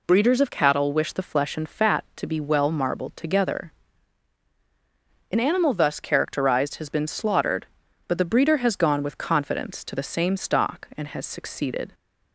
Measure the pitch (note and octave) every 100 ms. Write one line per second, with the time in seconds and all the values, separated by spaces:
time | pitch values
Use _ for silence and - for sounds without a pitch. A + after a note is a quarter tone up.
0 | - F#3 G#3+ B3+ C#4 - C#3+ C#3+ C#3+ D3
1 | D#3 - - D3+ C#3+ - D#3 - G#3+ D#3+
2 | - - D#3 D#3 C#3+ D3 D3 D#3+ C3 C#3
3 | C#3 - D#3+ G3 F3+ - D#3+ _ _ _
4 | _ _ _ _ _ _ _ _ _ _
5 | _ _ _ A3 B3+ F#4 E4 F3+ D3+ -
6 | - C#3 C#3 - C3+ B2+ C#3+ - D3+ -
7 | D3+ - G#3+ F3+ - F#2 - _ _ _
8 | - F3 F3 A#3 C#4+ D4+ B3 - D#3 D3
9 | C#3+ - - D#3+ C#3+ - - - - -
10 | D3 - F3+ F#3+ - C#3 G#2 - - -
11 | D3 - - - - - C#3 - - -
12 | _ _ _